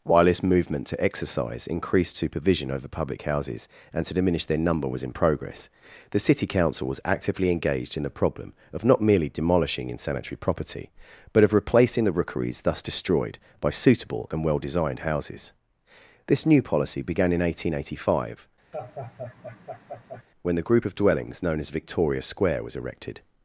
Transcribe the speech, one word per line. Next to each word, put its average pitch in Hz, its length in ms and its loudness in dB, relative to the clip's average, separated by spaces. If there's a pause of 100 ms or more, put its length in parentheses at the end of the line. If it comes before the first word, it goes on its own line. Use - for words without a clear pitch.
While 85 220 6
this 90 160 4
movement 87 460 2
to - 160 -4
exercise 62 640 -4
increased 85 500 0
supervision 76 540 0
over 67 180 -6
public 69 360 -6
houses 73 440 -4 (240)
and 80 140 -2
to - 80 -8
diminish 90 320 2
their 78 120 0
number 80 300 0
was 64 160 -6
in 64 80 -8
progress, - 560 0 (440)
the 101 80 2
City - 260 2
Council 80 420 0
was 67 160 -6
actively 92 460 0
engaged 73 480 -2
in 76 40 -4
the 71 80 -4
problem - 440 -2 (180)
of 87 140 -6
not 123 160 4
merely 98 260 4
demolishing 78 640 0
insanitary 65 480 -6
property, - 520 -6 (440)
but 107 100 8
of 101 80 4
replacing 117 540 4
the 95 60 2
rookeries 65 500 -4
thus 80 200 0
destroyed - 560 0 (220)
by 73 100 0
suitable 69 600 2
and 78 120 -4
well 78 160 2
designed 71 420 -2
houses. - 520 -4 (760)
This - 180 2
new 151 160 8
policy 71 400 -2
began 87 320 0
in 85 80 0
eighteen 85 320 -2
eighty 73 400 -2
five, 58 340 -6 (2000)
when 87 100 0
the 85 140 -2
group 117 180 4
of 98 120 -6
dwellings 73 460 0
known 80 200 -2
as 71 80 -6
Victoria 73 520 -2
Square 69 440 -2
was 58 100 -12
erected. 62 460 -10 (240)